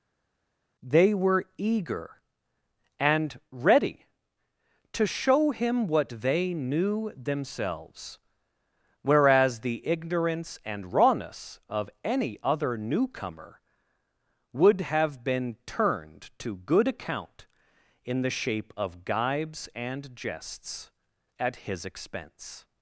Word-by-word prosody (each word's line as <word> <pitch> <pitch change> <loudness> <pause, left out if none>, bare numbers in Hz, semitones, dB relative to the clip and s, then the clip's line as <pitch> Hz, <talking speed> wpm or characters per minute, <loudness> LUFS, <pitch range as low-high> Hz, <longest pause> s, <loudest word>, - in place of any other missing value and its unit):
They 160 - +6
were 190 -1 +2
eager 215 -2 -3 0.8
and 150 -2 +2
ready 130 - +4 0.9
to 220 - +2
show 275 +8 +3
him 235 -3 0
what 155 -2 +2
they 135 +10 -1
knew 185 +10 -1
themselves, 140 +1 -6 0.8
whereas 135 -4 +6
the 120 0 -5
ignorance 165 0 -2
and 100 -4 -8
rawness - - +2
of 105 0 -4
any 245 +1 -1
other 140 -5 0
newcomer 245 - -4 0.9
would 200 -2 +6
have 155 -5 0
been 125 -3 -2
turned 75 0 -2
to 115 -5 -7
good 95 - +3
account 265 - -6 0.6
in 125 +1 -2
the 130 - 0
shape 110 -3 -3
of 90 -1 -6
gibes 140 - -2
and 130 +3 -7
jests 120 - -9 0.5
at - - -1
his - - -7
expense. - - -12
145 Hz, 100 wpm, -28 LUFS, 125-185 Hz, 0.9 s, They